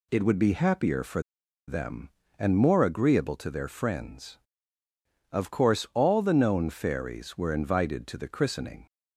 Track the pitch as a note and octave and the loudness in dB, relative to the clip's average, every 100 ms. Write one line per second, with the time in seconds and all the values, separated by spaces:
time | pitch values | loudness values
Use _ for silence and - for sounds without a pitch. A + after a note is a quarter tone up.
0 | _ A2+ G2 F2+ G#2+ F2+ F3+ F#3 - C2 | _ 0 2 4 2 2 0 2 0 -2
1 | B1+ E2+ - _ _ _ - E2+ A#1+ A#1 | -4 -6 -6 _ _ _ -8 -8 -6 -10
2 | - _ _ _ G#2 F#2 C#3 F#3+ G#2 E2 | -14 _ _ _ 2 4 6 6 2 2
3 | C3+ B2 C2 C#2+ E2 C#2+ C#2 - A#2 D#2+ | 2 2 0 -6 -6 -6 -8 -4 -4 -4
4 | A1 - - - _ _ _ _ _ _ | -8 -16 -20 -20 _ _ _ _ _ _
5 | _ _ _ F#2+ F#2 - B2 G#2+ - A#2 | _ _ _ -6 -6 2 2 2 -2 0
6 | D#3 G#3+ G3 D#3 A#2 F#2+ E2 - F2+ C2+ | 2 2 2 4 4 2 0 -2 -4 -2
7 | B1+ A#1 A1+ - E2+ D2+ D2 F#2 E2+ C2+ | -6 -10 -12 -6 -2 -2 0 0 0 -4
8 | A#1+ - C#2+ - C#3+ - B1 A#1 - _ | -10 -12 -12 -4 -4 -4 -10 -14 -20 _
9 | _ | _